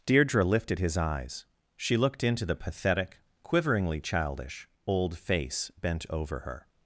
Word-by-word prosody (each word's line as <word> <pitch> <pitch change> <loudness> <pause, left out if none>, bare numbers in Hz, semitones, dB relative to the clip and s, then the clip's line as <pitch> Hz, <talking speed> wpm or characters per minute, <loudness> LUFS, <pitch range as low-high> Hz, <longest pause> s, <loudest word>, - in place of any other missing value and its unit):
Deirdre 135 -5 +7
lifted 110 +4 +1
his 85 -2 0
eyes. 75 -6 -3 0.3
She 120 - +2
looked 135 +3 +2
into 120 -1 +2
the 85 - 0
pathetic 95 +4 -1 0.2
quiveringly 105 - +2
childish, 75 -2 -4 0.2
old 90 -3 0
face 85 -7 -1
bent 85 -2 -2
over 80 -1 -4
her. - - -11
90 Hz, 140 wpm, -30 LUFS, 80-115 Hz, 0.3 s, Deirdre